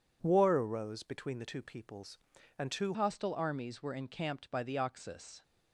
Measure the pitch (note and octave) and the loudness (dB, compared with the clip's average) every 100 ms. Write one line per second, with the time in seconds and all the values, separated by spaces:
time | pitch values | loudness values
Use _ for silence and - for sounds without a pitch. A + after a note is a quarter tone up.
0 | _ _ E3 F#3 G3 D#3 A2+ A2+ G#2+ A2 | _ _ 6 8 8 6 4 -2 -2 -6
1 | - G#2+ C#3 B2 A2+ C#3 - A#2+ - G#2 | -8 -6 -4 -4 -6 -8 -8 -14 -12 -12
2 | G2 - _ - - - D#3+ - G3 G3+ | -12 -16 _ -20 -20 -6 -4 0 0 2
3 | G#3 - G3+ D#3+ D#3+ C#3+ A#2+ A#2 C#3+ C3 | 0 2 -2 2 0 0 -4 -6 -6 -4
4 | C3 - D#3 C#3 - C3 B2 C3+ B2+ - | -6 -2 -2 -2 -2 -2 0 0 0 -2
5 | - E2+ - - _ _ _ | -12 -12 -14 -18 _ _ _